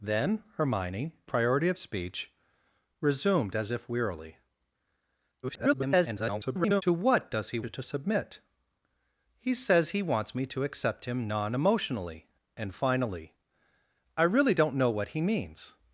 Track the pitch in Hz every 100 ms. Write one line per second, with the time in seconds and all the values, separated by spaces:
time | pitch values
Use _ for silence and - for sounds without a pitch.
0 | 104 107 143 214 - - 147 104 90 95
1 | 156 - - 123 120 135 170 180 - 95
2 | 90 - - _ _ _ _ _ _ _
3 | 147 135 202 185 104 107 104 120 - 120
4 | 113 82 80 - _ _ _ _ _ _
5 | _ _ _ _ 127 - - 127 131 180
6 | 160 104 110 104 127 127 202 202 180 170
7 | 226 247 - 110 101 117 110 - - 143
8 | 156 214 - - _ _ _ _ _ _
9 | _ _ _ _ 254 247 - 175 160 202
10 | 180 117 107 131 131 131 139 - 120 -
11 | - 127 107 107 104 123 170 220 - 117
12 | 87 80 _ _ _ - 104 - 131 127
13 | 120 90 80 _ _ _ _ _ _ _
14 | _ - 170 233 269 170 156 135 127 104
15 | 101 156 175 220 82 80 - - _